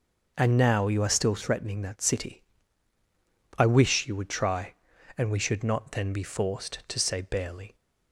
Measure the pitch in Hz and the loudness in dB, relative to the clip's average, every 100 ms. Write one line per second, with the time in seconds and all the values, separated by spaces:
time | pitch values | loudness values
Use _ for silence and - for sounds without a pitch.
0 | _ _ _ - 127 120 123 107 101 107 | _ _ _ 0 4 6 6 4 2 2
1 | 104 - 117 101 - 113 107 101 98 104 | 2 2 2 0 -2 -4 -2 -6 -8 -4
2 | - 127 - - _ _ _ _ _ _ | -2 -2 -4 -14 _ _ _ _ _ _
3 | _ _ _ _ _ - 117 123 127 - | _ _ _ _ _ 2 6 6 6 2
4 | - 101 98 - 101 92 92 _ _ _ | -2 -6 -6 -2 -2 -2 -6 _ _ _
5 | - - 113 104 - 101 110 110 - - | -16 -4 -2 -2 -2 -2 0 -2 -4 -6
6 | 98 98 92 - 98 101 - - - - | -4 -4 -6 -2 -2 -2 -10 -12 -10 -4
7 | - 92 95 98 87 87 101 _ _ _ | -4 -4 -4 -4 -4 -10 -16 _ _ _
8 | _ | _